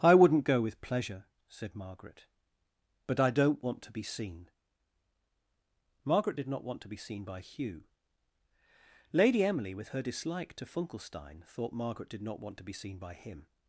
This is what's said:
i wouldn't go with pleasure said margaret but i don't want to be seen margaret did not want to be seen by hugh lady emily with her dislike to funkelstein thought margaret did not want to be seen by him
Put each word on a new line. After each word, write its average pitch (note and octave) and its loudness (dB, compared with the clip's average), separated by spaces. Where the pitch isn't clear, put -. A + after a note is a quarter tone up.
i F3 12
wouldn't D#3+ 10
go C3 4
with A2+ -4
pleasure A2+ -4
said G2 -12
margaret F#2+ -14
but C3+ 0
i C3 6
don't C#3+ 4
want B2 -4
to - -18
be A2 -6
seen F#2 -10
margaret E3+ 2
did C#3+ -6
not C3+ -6
want B2 -10
to G2+ -16
be G2 -10
seen G2+ -10
by F#2+ -10
hugh G2 -8
lady A3 4
emily C#3+ -2
with G#2 -10
her C3+ -4
dislike D#3+ -8
to - -12
funkelstein E2 -10
thought - -6
margaret A#2 -6
did G#2 -10
not G#2+ -8
want G#2 -10
to F#2 -18
be G2+ -10
seen F#2+ -12
by F2 -12
him E2+ -16